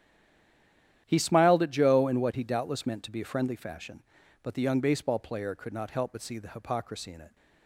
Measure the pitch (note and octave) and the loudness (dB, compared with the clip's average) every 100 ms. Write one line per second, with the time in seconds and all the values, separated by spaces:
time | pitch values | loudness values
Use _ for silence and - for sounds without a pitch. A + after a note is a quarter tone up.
0 | _ _ _ _ _ _ _ _ _ _ | _ _ _ _ _ _ _ _ _ _
1 | _ E3 - E3+ E3+ F3 E3 C3 C#3 C3+ | _ 0 4 6 8 6 4 4 6 6
2 | C3+ B2+ B2+ A#2 A#2 A#2+ C3 C#3 B2+ A2 | 4 0 0 -4 -4 -4 -4 -6 -4 -6
3 | A2 A2 G#2 C3 B2+ A#2+ G2 D#2+ - - | -8 -10 -6 -4 -2 -4 -10 -14 -16 -18
4 | _ _ _ _ B2 B2+ C3 C3 C#3 D3 | _ _ _ _ -10 -2 0 2 2 0
5 | - A#2 - A2 G2+ F#2 A#2 A2 G#2+ C3 | 0 -4 -4 -8 -6 -8 -10 -8 -6 -6
6 | B2+ A2+ - A2+ G2+ A2 - A#2+ - G#2+ | -6 -8 -12 -12 -12 -16 -6 -6 -6 -14
7 | - E2 D#2+ _ _ _ | -12 -16 -20 _ _ _